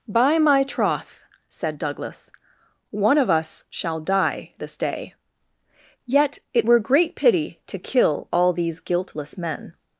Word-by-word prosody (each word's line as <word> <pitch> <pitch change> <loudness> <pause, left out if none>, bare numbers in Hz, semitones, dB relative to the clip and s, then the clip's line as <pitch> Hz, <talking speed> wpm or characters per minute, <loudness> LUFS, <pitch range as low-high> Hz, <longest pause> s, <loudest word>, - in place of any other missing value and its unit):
"By 255 +9 +3
my 285 -3 +5
troth," 275 - -3 0.2
said - - -3
Douglas, - - -5 0.6
"one 215 +8 +3
of 255 -8 +2
us 160 -2 0
shall 160 -1 -3
die 190 +5 -1
this - - -4
day. - - -4 0.9
Yet 285 +3 +2
it 235 -3 +3
were 240 +1 +6
great 280 +9 +2
pity 360 -10 +2
to - - -7
kill 200 - +1
all 180 +1 +3
these 170 -1 -2
guiltless 170 -4 -3
men. 170 -3 -6
210 Hz, 140 wpm, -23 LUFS, 170-280 Hz, 0.9 s, were